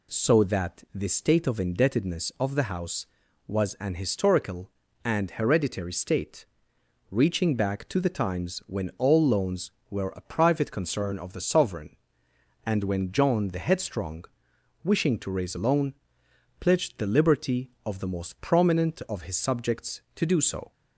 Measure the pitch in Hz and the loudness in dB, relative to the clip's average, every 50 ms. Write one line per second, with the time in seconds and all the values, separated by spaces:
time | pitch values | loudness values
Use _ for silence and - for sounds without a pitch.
0 | _ _ - - - - 120 110 107 90 104 95 90 85 _ - - _ - 98 | _ _ -8 -4 2 4 6 6 6 4 2 -2 -2 -4 _ -14 -20 _ -8 -6
1 | 101 95 - - - - 160 170 165 139 117 107 92 90 87 87 123 139 - 117 | -4 -4 -4 -2 2 2 2 4 2 0 -2 0 -2 -2 2 2 2 2 2 0
2 | 98 92 85 85 - - - _ 131 135 139 143 127 101 95 87 87 82 - - | -2 -2 -6 -6 -8 -10 -4 _ -4 -2 -2 -2 -2 -2 -4 -8 -6 -8 -8 -10
3 | - _ _ _ _ _ _ _ _ - 101 107 107 98 - _ 101 98 90 85 | -10 _ _ _ _ _ _ _ _ -2 0 0 0 0 -2 _ -6 -6 -6 -4
4 | 98 - - - - 202 190 143 - - 90 87 95 _ _ _ _ _ _ _ | -6 -6 -4 0 2 4 4 4 2 -2 -10 -10 -12 _ _ _ _ _ _ _
5 | _ 117 113 104 98 92 - - 113 117 147 170 147 131 - - 87 87 95 - | _ -2 0 0 -2 -4 -4 -2 2 2 2 2 2 -2 -4 -6 -8 -6 -6 -8
6 | - - 165 - 76 - - - - _ _ _ _ _ _ _ _ _ _ _ | -2 0 0 -2 -2 -6 -12 -20 -20 _ _ _ _ _ _ _ _ _ _ _
7 | _ _ 95 107 139 175 - - 185 170 135 113 104 98 101 - - _ - 190 | _ _ 2 2 2 2 2 0 0 0 2 0 0 -2 -2 -6 -10 _ -4 -2
8 | 175 180 - - 123 98 92 90 90 87 - - - - 92 98 92 87 - - | -2 0 -2 0 -2 -2 0 -2 -4 -6 -8 -12 -12 -6 -4 -4 -4 -4 -4 -2
9 | 123 135 156 160 160 139 113 101 95 92 92 87 - - _ _ _ _ 101 101 | 2 4 4 4 6 4 4 2 2 0 -4 -6 -8 -12 _ _ _ _ -4 -4
10 | 95 95 - - _ _ - - 165 170 165 - 147 - - - 92 - - 104 | -4 -4 -6 -10 _ _ 0 2 4 4 4 2 -2 -4 -2 -6 -6 -4 -4 -4
11 | 101 101 98 92 80 95 92 101 - - - - 131 104 95 80 78 80 - _ | -2 -2 -4 -6 -8 -10 -10 -8 -8 2 2 4 2 2 0 -8 -10 -12 -18 _
12 | _ _ _ _ _ _ _ _ _ _ _ _ _ 113 110 107 98 95 98 95 | _ _ _ _ _ _ _ _ _ _ _ _ _ 0 0 0 2 2 0 0
13 | 95 90 95 123 139 143 123 107 104 95 87 87 - 135 185 185 - - - 113 | 0 0 2 2 4 4 4 2 0 -2 -4 -4 0 0 0 0 0 -6 -4 -4
14 | 95 80 80 82 - _ _ _ _ _ _ _ _ _ _ _ - 165 208 - | -4 -4 -8 -10 -14 _ _ _ _ _ _ _ _ _ _ _ 0 0 0 2
15 | - 156 117 101 - 98 95 95 90 90 - 87 95 123 139 147 143 139 - _ | 2 0 0 0 -2 -4 -2 -2 -4 -4 -4 -2 0 2 2 2 0 -2 -4 _
16 | _ _ _ _ _ _ _ _ _ _ _ _ - 180 185 185 - - - - | _ _ _ _ _ _ _ _ _ _ _ _ 2 2 2 2 0 -8 -6 -4
17 | 110 101 107 139 160 165 151 - - - 123 123 131 - _ _ _ 110 98 95 | -2 2 4 4 6 4 4 2 2 -2 -2 -2 -4 -8 _ _ _ -6 -6 -4
18 | 95 95 90 87 92 - - _ - - 170 170 180 175 160 165 165 165 160 - | -4 -4 -4 -6 -8 -10 -14 _ 0 4 4 6 6 6 4 4 2 0 -2 -6
19 | - - 110 90 82 87 92 - - - 127 120 120 120 117 - - - - - | -8 -6 -6 -6 -6 -6 -6 -4 -2 -2 -2 0 0 -2 -2 -2 -4 -12 -14 -14
20 | _ _ _ - 165 156 185 160 131 - - - - - _ _ _ _ _ | _ _ _ -4 0 0 2 2 2 0 -2 -4 -10 -12 _ _ _ _ _